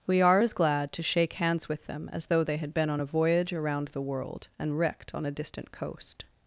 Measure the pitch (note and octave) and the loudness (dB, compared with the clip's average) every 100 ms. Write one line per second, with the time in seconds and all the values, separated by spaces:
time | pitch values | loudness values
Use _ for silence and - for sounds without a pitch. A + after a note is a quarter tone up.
0 | - F#3 F3+ F#3+ A3+ - D#3+ D3 C#3+ - | 2 4 6 6 4 2 2 2 -2 -4
1 | E3 F3 E3 - E3 E3+ - D3+ - D3+ | 0 2 0 0 0 0 -2 -6 -6 -8
2 | D#3 E3+ - E3 D#3 D3+ D3+ D#3+ D#3 D3 | -6 -8 2 2 2 -2 -2 0 0 0
3 | C#3+ D#3+ D#3+ E3+ F3 E3+ D3+ D3 C#3+ C#3 | 0 2 4 4 2 -2 -2 -2 -4 -6
4 | C#3 C3+ B2+ - - - D3+ D3 E3 - | -4 -4 -6 -10 -14 -6 -2 0 0 -2
5 | - - D3 C#3+ D3 - - - D3 D#3 | -10 -6 -4 -4 -6 -8 -12 -8 -8 -6
6 | - - - _ | -12 -12 -16 _